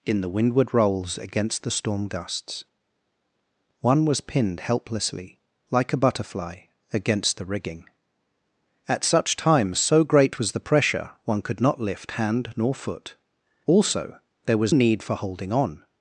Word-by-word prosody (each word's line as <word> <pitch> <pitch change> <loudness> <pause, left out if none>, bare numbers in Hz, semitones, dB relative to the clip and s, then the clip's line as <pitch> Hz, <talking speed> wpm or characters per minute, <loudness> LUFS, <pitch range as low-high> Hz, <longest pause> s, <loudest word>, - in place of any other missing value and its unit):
In 105 -3 0
the 90 - -5
windward 120 +8 +2
rolls 95 -6 +1
against 105 +3 -3
the 120 - -4
storm 100 -3 -2
gusts - - -7 1.2
one 135 +6 +4
was 145 -4 +1
pinned 100 - -2
helplessly, 110 -6 -4 0.3
like 125 0 +1
a 150 - +1
butterfly, 100 -8 -2 0.3
against 105 -2 +1
the 100 - -9
rigging. 90 -4 -7 1.0
At - - -1
such - - +3
times, 130 - +3
so 155 +1 +6
great 145 -4 +4
was 110 -5 -1
the - - -4
pressure 150 -1 +2
one 110 -3 -1
could 100 +2 -6
not 135 0 +3
lift 100 -5 -6
hand 115 +1 -2
nor 120 +5 +1
foot. - - -10 0.5
Also, - - +3 0.3
there 115 - +2
was 110 +5 +2
need 115 -8 +4
for - - -3
holding 95 +1 -7
on. 130 - -1
110 Hz, 150 wpm, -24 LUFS, 100-125 Hz, 1.2 s, so